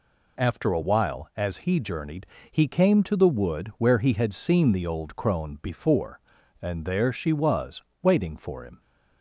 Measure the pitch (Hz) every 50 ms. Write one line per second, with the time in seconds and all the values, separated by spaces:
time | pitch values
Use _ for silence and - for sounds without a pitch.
0 | _ _ _ _ _ _ _ - 131 123 - - - - 107 98 80 87 104 110
1 | 104 82 65 65 64 _ _ - 104 101 95 - - 180 185 170 110 - 90 78
2 | 73 73 78 92 - _ - - - - - - 156 139 - - 180 202 208 208
3 | 190 - 208 180 190 180 139 104 101 87 78 76 98 113 - _ 113 120 123 117
4 | 98 135 113 - 120 107 - - - - 175 175 165 127 98 92 87 85 82 80
5 | 80 78 - - - 113 95 82 78 76 73 73 - 101 82 - - 160 151 101
6 | 64 52 - - _ _ _ _ _ _ _ _ - 90 87 82 80 92 92 98
7 | 113 131 127 - - 165 156 143 151 151 120 76 64 64 - - _ _ _ _
8 | - 185 185 135 98 82 78 - - 90 69 64 62 60 - _ _ _ _ _
9 | _ _ _ _